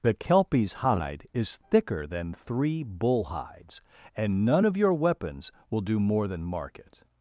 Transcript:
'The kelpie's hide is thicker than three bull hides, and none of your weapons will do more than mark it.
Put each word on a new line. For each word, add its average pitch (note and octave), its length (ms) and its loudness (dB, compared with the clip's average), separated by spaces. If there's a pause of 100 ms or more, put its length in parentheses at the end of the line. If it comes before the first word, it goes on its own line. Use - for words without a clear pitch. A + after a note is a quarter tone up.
'The A#2 120 4
kelpie's D#3 580 2
hide E2 600 -2
is - 240 -4 (140)
thicker F#2+ 360 2
than E2+ 260 -6
three D3 500 -4
bull A2+ 420 -2
hides, - 560 -12 (340)
and G#2 300 0
none D#3 200 4
of G3 120 2
your G3+ 160 4
weapons D3 580 -2 (200)
will G#2+ 100 0
do G#2+ 180 0
more G#2 280 2
than F2+ 160 -6
mark E2+ 340 -6
it. - 240 -20 (200)